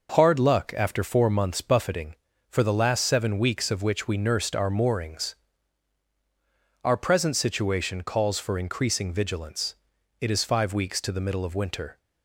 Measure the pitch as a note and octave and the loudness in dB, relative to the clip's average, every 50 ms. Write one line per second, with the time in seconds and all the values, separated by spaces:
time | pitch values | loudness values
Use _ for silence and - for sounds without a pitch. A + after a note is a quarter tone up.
0 | _ - - - D#3+ E3 E3+ C3 B2 C#3 C3+ G2 - - - - G#2+ G2 - - | _ 2 4 6 6 6 6 4 4 4 4 2 0 -4 -4 -2 -2 0 0 -2
1 | G2 - - B2 A#2+ A2 G#2 G2+ G2 F#2 F2 - - - B2+ A#2 - - F#2 F2 | -4 2 2 4 4 4 4 2 0 0 -2 -6 0 2 2 2 2 -2 -6 -6
2 | D#2 D#2 - _ _ _ _ _ _ _ - B2+ A#2 G#2+ G#2 G#2+ A2+ A#2+ B2+ - | -8 -10 -14 _ _ _ _ _ _ _ 0 0 2 2 2 2 2 2 2 0
3 | - - C#3 B2 A2+ A2 G2+ G2 A#2 B2+ A2 - - - A2 F#2 G2+ G#2+ G#2 - | 0 0 2 2 2 0 0 2 0 0 0 -2 -4 -4 -2 0 0 0 -2 -2
4 | - - G#2 G2+ G2+ A2+ A#2+ G#2+ - - - - G2 G2 G2 G#2 A#2 B2 A2+ F#2 | -2 -2 -2 0 0 0 0 0 -2 -2 -2 -2 -2 0 0 2 2 2 0 -2
5 | E2 D#2+ D#2+ - - - - _ _ _ _ _ _ _ _ _ _ _ _ _ | -4 -8 -8 -8 -8 -10 -10 _ _ _ _ _ _ _ _ _ _ _ _ _
6 | _ _ _ _ _ _ _ _ _ _ _ _ _ _ _ _ - B2+ B2 - | _ _ _ _ _ _ _ _ _ _ _ _ _ _ _ _ 0 0 0 0
7 | - - F3+ F3+ E3 D#3+ B2+ - - A#2 - - G#2+ G2 G2 F#2 E2+ - F#2+ F#2 | 2 2 2 4 4 0 0 0 0 -2 0 0 0 0 0 0 -2 -4 -6 -6
8 | F2+ - - A2+ G#2+ G#2 G2 - - - G2 F2+ F2+ F2 - - C3+ A#2 - - | -8 -2 0 0 0 0 -2 -2 -4 -2 -2 -2 -2 -4 -2 -2 -2 0 0 -2
9 | G2+ F2+ E2+ G2+ G#2 - F#2+ E2 D#2+ D#2 - - - - - _ _ _ _ _ | -4 -2 -2 -2 -2 -2 -4 -8 -8 -10 -8 -6 -6 -6 -8 _ _ _ _ _
10 | _ _ _ _ A#2+ A2 G#2+ F#2+ - - A#2 A2+ A2 F#2+ F#2+ G#2 F#2+ F#2 - - | _ _ _ _ -2 0 0 0 0 0 2 2 2 0 0 -2 -2 -2 -4 -6
11 | - - F#2 F#2 F#2+ G2 F#2+ F#2+ F#2 F2 E2+ G2 G2+ F2+ - - D#2+ C#2 - _ | -4 -4 -2 -2 -2 -2 -2 -2 -4 -2 -2 -2 -2 -2 -4 -8 -8 -10 -12 _
12 | _ _ _ _ | _ _ _ _